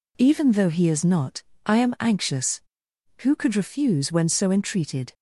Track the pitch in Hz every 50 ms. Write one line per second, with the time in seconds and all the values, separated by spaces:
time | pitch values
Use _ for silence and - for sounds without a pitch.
0 | _ _ _ - 240 269 311 - 311 262 214 208 196 175 156 175 175 165 156 151
1 | - 175 185 165 131 - _ - _ _ - _ _ - 214 233 247 247 247 _
2 | 233 233 214 180 - - 143 131 127 - - - _ _ _ _ _ _ _ _
3 | _ _ _ _ - 254 302 - - 269 196 208 180 - - 277 294 262 185 139
4 | 139 - 160 170 165 165 - - 202 185 190 202 202 - - 196 151 - - 135
5 | 127 - _ _